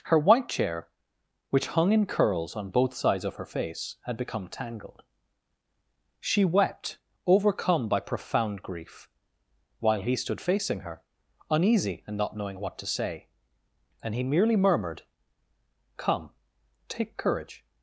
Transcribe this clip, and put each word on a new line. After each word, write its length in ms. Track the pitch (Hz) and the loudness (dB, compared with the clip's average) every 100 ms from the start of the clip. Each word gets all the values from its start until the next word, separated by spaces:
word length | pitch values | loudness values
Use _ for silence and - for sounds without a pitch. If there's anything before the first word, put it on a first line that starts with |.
Her 120 | - 160 | 4 4
white 320 | 151 247 262 | 6 6 4
chair, 420 | - 98 82 - _ _ _ _ _ _ | -2 -2 -2 -8 _ _ _ _ _ _
which 180 | 135 - | 0 2
hung 240 | 165 180 | 2 4
in 140 | 220 202 | 4 2
curls 480 | - 117 90 82 | 2 2 2 -4
on 160 | 110 98 | -6 -2
both 240 | 123 127 | 2 2
sides 300 | - 120 98 | 2 0 0
of 100 | 98 | -2
her 120 | - 95 | -6 -8
face, 500 | 143 90 82 - - | -4 -6 -6 -12 -12
had 120 | - 117 | -10 -6
become 320 | 127 110 95 | -6 -6 -8
tangled. 540 | - 120 113 - - _ _ _ _ _ _ _ _ _ _ _ _ | -10 -10 -10 -12 -18 _ _ _ _ _ _ _ _ _ _ _ _
She 240 | - - | -2 2
wept, 540 | 185 185 185 - - - _ _ - | 4 4 2 -2 -14 -14 _ _ 4
overcome 640 | 190 208 - - 165 110 | 4 4 0 0 0 2
by 120 | 101 | 0
profound 640 | - 117 - 123 110 101 | 0 -6 -2 0 0 -4
grief, 460 | - 85 80 - - _ _ _ _ _ _ _ | -8 -10 -10 -18 -20 _ _ _ _ _ _ _
while 240 | 110 107 | 0 2
he 140 | 101 127 | 0 -2
stood 240 | - 107 | -2 -4
facing 400 | - 196 - 95 | 0 -2 -2 -4
her, 220 | 87 82 _ _ _ _ _ | -6 -12 _ _ _ _ _
uneasy 520 | 156 190 226 104 87 - | 0 2 2 0 -6 -8
and 100 | 104 | -4
not 200 | 104 104 | -4 -4
knowing 220 | 101 95 | -6 -6
what 200 | 95 - | -8 -8
to 80 | 101 | -8
say, 420 | - 107 80 _ _ _ _ _ _ _ _ | -4 -4 -6 _ _ _ _ _ _ _ _
and 120 | 113 | -6
he 80 | 113 | -2
merely 340 | 127 151 226 214 | 0 2 4 4
murmured: 460 | 190 143 90 80 _ _ _ _ _ _ _ _ _ - | 4 2 -2 -8 _ _ _ _ _ _ _ _ _ -6
"Come, 340 | - 117 80 _ _ _ _ _ _ | -2 -2 -4 _ _ _ _ _ _
take 280 | - 220 - | -6 -6 -2
courage." 480 | - 95 78 - _ _ | -2 -2 -6 -18 _ _